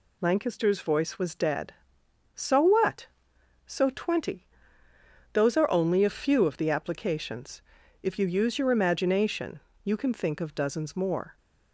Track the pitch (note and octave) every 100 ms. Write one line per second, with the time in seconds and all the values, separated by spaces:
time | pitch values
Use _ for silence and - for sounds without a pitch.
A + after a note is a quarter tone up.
0 | _ _ F3 G3 B3+ - G#3+ G3 - D3+
1 | D#3+ - F3 - D#3+ C#3+ - - _ _
2 | _ _ _ - - C4+ E4+ G#4+ A4 -
3 | - _ _ _ _ _ _ - C4+ C4
4 | - E4+ - F3+ _ _ _ _ _ _
5 | _ - _ G#3+ A3+ D#4 D#4 F3 E3 F3+
6 | G3+ - - C#4+ E3 - D#3 D3+ - E3
7 | G3+ D#3 - A2+ C#3 - _ - _ _
8 | F#3 G3 F#3+ F#3 A#3 - C4 A#3+ F3+ F3
9 | F3+ F#3+ G#3+ - - - _ _ - G#3+
10 | C4+ A3+ E3+ D3+ D#3+ - C#3+ D#3+ D#3 -
11 | F#3+ D3 - _ _ _ _